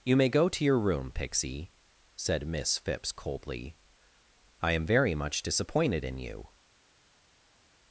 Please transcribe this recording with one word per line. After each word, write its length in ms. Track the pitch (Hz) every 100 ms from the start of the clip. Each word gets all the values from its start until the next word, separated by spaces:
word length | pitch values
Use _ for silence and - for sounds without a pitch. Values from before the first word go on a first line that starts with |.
"You 120 | -
may 140 | 131 131
go 200 | 147 175
to 160 | -
your 140 | 143 131
room, 320 | 104 76 65
Pixie," 600 | - 67 - 67 67 85 _ _ _ _
said 320 | - - 80 76
Miss 320 | 80 - -
Phipps 320 | - 69 -
coldly. 680 | - - 69 - 64 67 - _ _ _ _ _ _ _ _
"I 120 | 85
am 140 | 82
very 280 | 80 120 127
much 300 | 76 73 -
disappointed 640 | - - 98 151 165 82
in 160 | 65 65
you!" 300 | 64 - - _ _ _ _ _ _ _ _ _ _ _ _ _ _